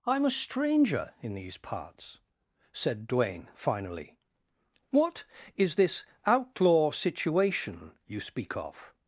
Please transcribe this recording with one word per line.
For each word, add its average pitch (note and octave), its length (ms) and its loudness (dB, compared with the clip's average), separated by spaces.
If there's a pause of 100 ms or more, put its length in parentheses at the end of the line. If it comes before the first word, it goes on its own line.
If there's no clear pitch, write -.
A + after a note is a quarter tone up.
"I'm C#4 200 2
a C4+ 60 4
stranger C4+ 880 2
in G#2+ 140 -6
these F#2 220 -10
parts," - 600 -12 (560)
said A2 320 -4
Duane, A2 480 -2
finally. F#2+ 640 -6 (720)
"What D#4 360 2 (300)
is F#3 200 0
this - 320 2 (200)
outlaw F3+ 680 4
situation E3 1040 -2 (100)
you G#2 140 -8
speak - 340 -8
of?" - 380 -10 (140)